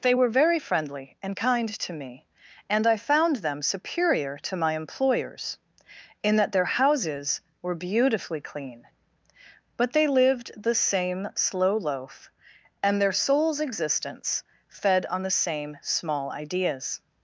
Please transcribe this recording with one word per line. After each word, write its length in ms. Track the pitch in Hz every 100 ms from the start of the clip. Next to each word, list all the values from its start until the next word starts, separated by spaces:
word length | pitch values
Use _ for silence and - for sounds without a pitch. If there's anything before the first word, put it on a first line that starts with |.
They 120 | 254
were 160 | 247 247
very 300 | 233 320 339
friendly 580 | - 170 151 143 135 _
and 140 | 196 196
kind 320 | 247 240 226 214
to 120 | -
me, 340 | 160 131 123 _ _ - - _
and 180 | 214 226
I 80 | 220
found 400 | - 294 339 262
them 260 | 160 143
superior 760 | - 185 - - 349 196 139 143
to 120 | - 175
my 160 | 160
employers, 840 | 156 156 - 262 214 127 - - - _ _ - - - _
in 140 | 208 214
that 160 | 208
their 100 | 190
houses 760 | 180 - 269 294 180 143 143 - _ _
were 120 | 180
beautifully 680 | 175 180 214 262 226 - 156
clean; 480 | - 147 135 120 - _ _ _ _ _ - - _ -
but 160 | 247
they 160 | 311 302
lived 440 | 269 254 254 240 220
the 180 | 220
same 540 | 233 - 190 180 185 202 -
slow 400 | - 185 185 214
loaf, 540 | 165 135 131 - - _ - - _ _
and 200 | 202 202
their 100 | 196
soul's 480 | 185 - 285 320 285
existence 800 | 302 208 156 - 139 - - - _ _ _
fed 360 | - 202 185 185
on 140 | 185
the 80 | 190
same 460 | - - 151 147 147
small 500 | - - - 147 139
ideas. 720 | 147 151 185 180 131 - - _ _